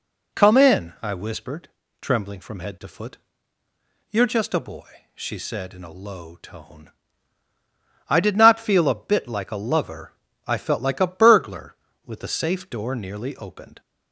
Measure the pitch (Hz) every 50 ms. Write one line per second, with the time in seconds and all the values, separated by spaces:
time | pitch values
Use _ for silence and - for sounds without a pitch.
0 | _ _ _ _ _ _ _ - 208 208 220 254 277 269 220 117 82 82 - -
1 | - 107 101 87 98 110 107 - _ - 143 170 - - _ _ _ _ _ _
2 | - - 131 113 98 101 101 90 - - 110 92 85 101 98 - - 98 - -
3 | 110 120 - _ _ _ _ _ _ _ _ _ _ _ _ _ _ _ _ _
4 | _ _ - 214 240 220 - 233 208 - - 165 123 - 87 73 - - - -
5 | _ _ _ - - - 107 92 - - 117 104 92 92 - 92 90 85 85 90
6 | 98 104 98 90 85 82 87 - - - 90 82 76 - 78 78 80 - _ _
7 | _ _ _ _ _ _ _ _ _ _ _ _ _ _ _ _ _ _ _ _
8 | _ - 135 165 175 208 190 208 220 226 220 - - - 202 180 160 143 117 -
9 | - - 202 196 - 123 117 101 98 - 110 101 104 120 147 160 120 - 80 80
10 | 78 - _ _ _ _ _ _ _ - 117 107 - - 147 - - 135 135 -
11 | 185 170 - _ 220 233 226 175 135 107 95 - - - _ _ _ _ _ _
12 | _ - 113 - - - - - - 160 190 185 185 _ - 110 107 123 131 120
13 | 98 95 101 104 113 135 - - 110 92 - - - - - - _ _ _ _
14 | _ _